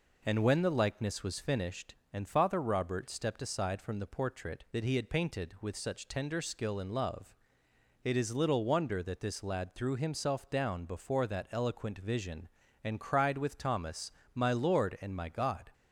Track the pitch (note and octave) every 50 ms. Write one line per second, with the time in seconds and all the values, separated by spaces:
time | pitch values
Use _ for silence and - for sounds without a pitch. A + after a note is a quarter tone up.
0 | _ _ _ _ - A2 G#2+ A2 A2 A#2+ C#3 E3 F3+ F3+ D#3 B2 G#2+ G#2 - -
1 | A2 G2+ - - - G2 - - - - C#3+ A2+ F2+ F2 F2+ - - - - _
2 | _ _ - G2+ G2 - - D3 E3+ - - F3+ C#3+ A2+ G#2 F#2+ F#2 E2+ F#2 F#2+
3 | - - - - - A2+ - - - - - - G2 F#2 F#2+ G2+ - - A2 G2+
4 | G2+ - - - C3+ B2+ - - - E2 D#2 - - _ - A#2 A2 B2 C3 B2
5 | A2 - - D#3 F3 D#3+ - G2+ F2 D#2+ - - - G#2 G2 - - A2 F#2+ -
6 | - _ - C3 C#3 D3 D#3+ E3+ D#3 - - - A#2+ G#2+ G#2 G2 F#2 F#2 G#2+ C3
7 | B2+ F#2+ - - - - - _ _ _ _ _ _ _ _ _ _ _ _ _
8 | _ B2 B2 B2+ A#2 G#2+ A#2 C3+ D#3+ D#3 C#3+ A#2+ A2 A#2 D3 E3+ E3 A#2+ G#2 F#2
9 | F2 F#2+ F2+ - - G#2 - - - G2 F#2+ F#2 F#2 F2+ _ - A#2+ C3 C3+ A#2
10 | D3+ D#3+ D3+ - - C#3+ C#3 C3 - _ - C3+ C#3 A2+ F#2 F2 F2 E2+ F2+ -
11 | - - C3+ C3 B2+ G#2+ G#2 F#2 F#2 - - A#2 B2 A#2+ A2 - - A2 G2 F#2
12 | F#2 G2+ A#2+ A#2+ G2 F#2 D#2+ D#2 E2+ - _ _ _ _ _ _ - A2 A2 G#2+
13 | - - - C#3 C#3 C#3 C#3 C#3 C#3+ C#3 - - - C3+ A#2+ G2 E2 D#2 D#2 -
14 | - - - - _ _ _ B2 B2 B2 B2 A#2+ B2+ E3+ F#3 D3+ G#2+ F#2 - -
15 | F#2+ G2+ F#2+ F2+ E2+ E2 - - A#2+ C3+ G#2 D2+ - - - _ _ _